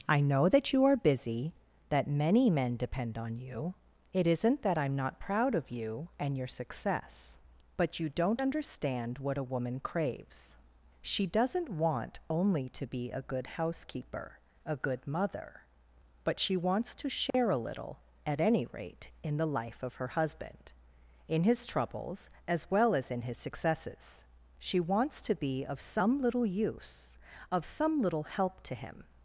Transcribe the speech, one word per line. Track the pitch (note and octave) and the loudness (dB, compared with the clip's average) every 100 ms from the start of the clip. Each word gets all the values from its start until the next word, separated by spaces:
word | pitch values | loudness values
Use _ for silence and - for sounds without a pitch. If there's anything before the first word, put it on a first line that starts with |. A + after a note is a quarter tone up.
| - | 4
"I | D3 | 4
know | C#3+ C#3 E3+ | 6 6 6
that | C#4 - | 6 6
you | C4 | 4
are | C4+ | 6
busy, | C#4 D#3 C3 A#2 A#2 D3+ - _ _ - | 6 4 4 0 -4 -4 -8 _ _ 0
that | D3 C3+ | 0 2
many | C#3+ D3+ A3+ C4 | 2 4 6 6
men | D#3 B2 A#2+ | 4 2 -2
depend | B2 - A#2+ A2+ | -2 -2 -4 -4
on | A2+ A#2 | -6 -8
you, | B2+ A#2+ E3 - - _ _ | -8 -6 -6 -8 -20 _ _
it | F#3 E3+ | 0 2
isn't | E3 A3+ D4 | 4 4 2
that | G#3 D#3+ | 2 2
I'm | C#3 | 0
not | C#3 C3 - | 0 -2 -4
proud | - G#3 C4 | -2 0 2
of | G#3 - | 0 -2
you | A#2+ A2 A2+ E3 - | -6 -4 -6 -10 -4
and | C#3+ C3+ | -2 -2
your | B2+ | -4
success, | - - - G3+ D#3 - - - - - - - - | -8 -10 -4 -2 -2 -4 -12 -12 -18 -20 -20 -12 -2
but | E3+ - | -2 0
you | D#3+ | -4
don't | E3+ F3 A#3 | 2 2 2
understand | C4+ D4+ D4 - C#3+ B2+ A#2 B2+ | 0 0 -4 -4 -2 -2 -4 -4
what | C#3 C#3 | -2 -2
a | |
woman | B2+ B2+ B2 B2+ | -2 -2 -2 -4
craves, | - E3+ D3 A2 - - - - - _ - _ | -4 0 0 -2 -12 -16 -16 -20 -20 _ -20 _
she | - - | -4 0
doesn't | F#3+ G#3 B3+ F4+ D#4 | 2 2 2 0 -2
want | D#3 D#3+ C3 B2 - - | 0 0 0 -4 -10 -4
only | D#3+ G3 E3 C3 | 2 4 2 0
to | - C3+ | -6 -6
be | B2+ A#2+ | -4 -4
a | C3 | -6
good | - C3 B2 | -4 -4 -4
housekeeper, | - E3 E3 - C3 - - - - _ _ | -2 -2 -2 -8 -10 -8 -10 -10 -18 _ _
a | - D3 | -6 -4
good | C#3+ B2+ - | -2 -2 -2
mother, | D#3 G3+ - - - - _ _ - - _ | -2 0 -2 -10 -16 -20 _ _ -20 -20 _
but | - - | -2 0
she | - F#3 | 0 0
wants | F3 G3 - | 2 0 -2
to | - C#4 | -6 -6
share | - - B3+ A#3 | -2 0 2 4
a | C3+ | 2
little, | A2 - A2+ C#3 - - - | 0 -6 -10 -12 -18 -8 -4
at | C#3+ | 2
any | F3+ A3+ A#2+ | 4 4 0
rate, | - F#2+ - - - | -6 -10 -10 -16 -8
in | D#3 D3 | -4 0
the | D#3+ | 0
life | C3+ A#2 - | 0 -4 -6
of | B2+ | -8
her | - B2+ | -4 -2
husband, | - D#3+ - - - - - - - - - - | 0 0 -2 -12 -12 -20 -20 -20 -20 -20 -20 -2
in | D#3+ | 2
his | F#3 A#3+ | 4 4
troubles | - D3 A#2 A2+ A2+ G3 - - - | 0 -2 0 -4 -8 -8 -12 -12 -2
as | E3+ - | -2 2
well | G3 A#3 | 4 4
as | D3+ - | 4 0
in | A#2+ | -4
his | A#2 A#2+ | -4 -6
successes. | C3 - E3 D#3 - - - - - - - - | -8 -2 0 0 -4 -12 -16 -18 -20 -20 -20 -10
She | - F3+ | 0 0
wants | E3 G3+ B3+ - | 2 2 0 -2
to | - | -2
be | F#3+ C#3 C3 | 0 0 -2
of | C3+ C#3 | -4 -4
some | - - G3+ C#4+ | -2 2 2 4
little | B3+ B3 A3+ | 2 2 0
use, | F3+ G3+ - - - - - - - - | 2 0 -2 -12 -12 -14 -18 -20 -20 -2
of | F3+ | -2
some | - - D#4 D#4 | -2 0 2 4
little | G3 D#3+ | 2 0
help | D#3+ - F#3 - | -2 0 0 -2
to | - A#2 | -8 -8
him." | - - - - | -8 -12 -20 -20